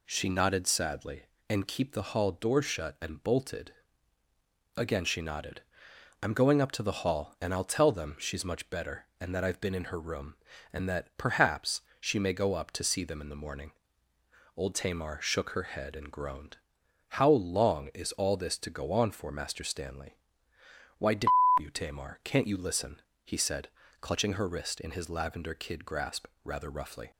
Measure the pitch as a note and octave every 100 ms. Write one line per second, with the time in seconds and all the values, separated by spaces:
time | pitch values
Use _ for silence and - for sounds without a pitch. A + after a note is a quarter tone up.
0 | - - G2 F#2 F#2+ F#2+ F2+ - D#2+ D2
1 | - C#2+ - _ _ G#2 F#2+ - E3+ -
2 | G2 A2+ G2+ F2+ A2+ C#3 C#3+ - D#2+ -
3 | D#2+ D#2+ G#2+ B2+ - - - - _ _
4 | _ _ _ _ _ _ _ - A2+ G#2
5 | E2+ - D#2+ D2+ D2 - _ - - -
6 | - _ G#2 G#2+ C3 D3 C3+ - G#2 -
7 | F2+ D2+ D2+ - F2+ F#2 F#2 - D#3 G2
8 | D2+ D2 - F#2+ F2+ E2 - F2 D#2+ -
9 | - _ F2+ F#2 F#2 F2+ G2+ F#2+ E2+ F2
10 | D#2+ D2+ C#2+ - _ - - - F#2+ F2+
11 | - - B2+ - C#3 C#2+ - - _ _
12 | - A2 G2 F2+ G2 F2 D2+ - - -
13 | E2 D#2 D2 D2 D2 C#2 D2+ _ _ _
14 | _ _ _ - - - F#2+ - F#2+ E2+
15 | D#2 D2+ - - - - - D#2 C#2 D2
16 | D2 - C#2+ C2+ D2 - _ _ _ _
17 | _ - C#3 C#3 F2 F#2 A2+ D#2 C#2+ -
18 | E2 - G2 G2 F2 - - D#2 C#2+ G#2
19 | A2+ - D2+ C#2+ C#2+ - D#2+ - C#2+ C2+
20 | C2+ _ _ _ _ _ - - - _
21 | G#2+ G#2+ - B5 B5 B5 D2+ - D#2 C#2+
22 | C2+ - - C#3 G#2 F#2+ F2+ - - D2
23 | _ _ - E2 - C#2+ - _ - _
24 | - G2 G#2 G2 G2 E2+ - - D#2+ F#2
25 | E2 E2 D#2+ - D#2+ D#2+ - E2 - D2+
26 | C#2 - - _ C#2+ D2 D2+ C#2+ - -
27 | A#1